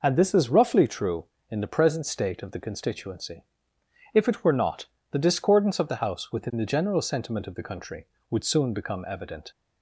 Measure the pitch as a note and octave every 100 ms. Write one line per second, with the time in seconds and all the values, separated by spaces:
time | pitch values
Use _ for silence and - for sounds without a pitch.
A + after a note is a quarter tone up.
0 | C#3+ C3 - F#3+ A#2+ D#3+ A#3+ A3+ C3+ -
1 | G2 E2 - _ _ G#2+ G2+ - D#3+ D#3+
2 | D3+ - G2+ F2 F#2+ F#2 A2+ G#2 B2 G#2
3 | - F#2 - - _ _ _ _ _ _
4 | _ G#3+ G#3+ G#3+ F3 C3+ F2+ - - _
5 | _ C#3+ E3 - - G#3 G3+ - D#3 B2+
6 | A2 F2+ - A2 - A2+ G#2+ C#3 F#3+ F#3
7 | - C3 - A2 F#2+ F2 - F#2 - D#2+
8 | - _ _ A2+ - D#3 C3 G2 - G2
9 | F#2 F#2 F#2+ D#2 - _ _ _